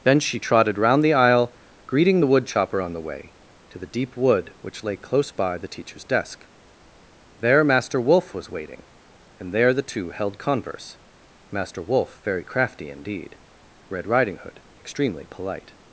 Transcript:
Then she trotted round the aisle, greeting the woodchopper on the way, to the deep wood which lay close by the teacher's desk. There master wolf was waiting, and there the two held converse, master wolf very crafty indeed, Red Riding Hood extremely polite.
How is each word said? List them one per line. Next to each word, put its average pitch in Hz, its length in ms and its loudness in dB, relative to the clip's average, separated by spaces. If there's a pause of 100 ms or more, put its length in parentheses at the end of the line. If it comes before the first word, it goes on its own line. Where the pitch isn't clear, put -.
Then 135 160 6
she 127 200 -4
trotted 110 400 2
round 127 240 4
the 156 100 4
aisle, 123 400 4 (320)
greeting 175 360 2
the 147 80 4
woodchopper 113 540 2
on 87 120 -4
the 82 80 -8
way, 76 320 -10 (360)
to 92 100 -16
the 92 80 -10
deep 127 280 -6
wood 123 460 2
which - 220 -12
lay 104 120 -2
close 139 360 -2
by 90 260 -2
the 85 100 -10
teacher's - 380 -16
desk. - 420 -4 (920)
There 135 240 4
master 131 360 2
wolf 147 340 2
was 87 160 -8
waiting, 76 340 -10 (560)
and 90 140 -10
there 120 200 4
the 135 80 0
two 95 300 -8
held 101 260 -6
converse, - 600 -6 (540)
master 98 300 -6
wolf 101 420 -2
very 95 200 -4
crafty 120 460 -4
indeed, 73 480 -10 (520)
Red 90 180 -6
Riding 113 300 0
Hood - 240 -18 (180)
extremely 98 500 -4
polite. 92 440 -10 (200)